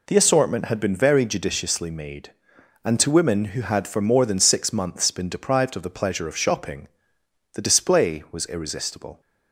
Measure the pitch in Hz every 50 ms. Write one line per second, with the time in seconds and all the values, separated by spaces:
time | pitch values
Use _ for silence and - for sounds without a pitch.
0 | _ - 190 202 - - 180 156 131 - - 113 - - 120 107 107 104 95 87
1 | 131 139 147 139 127 107 107 95 87 92 - - - 85 - - 87 85 82 80
2 | 76 73 71 71 - - _ _ _ _ _ - _ _ _ _ _ 110 117 113
3 | - 143 147 170 175 135 104 101 107 104 95 131 107 - 107 101 92 - - 110
4 | 101 107 120 131 127 110 98 95 - - - - - - - 104 92 87 80 -
5 | - - - - 90 87 87 87 - - 135 131 131 127 - 95 82 90 - -
6 | 110 95 90 - 85 78 - - - - 87 - - - 71 67 - _ _ _
7 | _ _ _ _ _ _ _ _ _ _ _ - 101 107 - - - - 180 170
8 | 123 87 78 76 - _ - 85 - - - 85 80 73 73 76 - - - -
9 | - - - _ _ _ _ _ _ _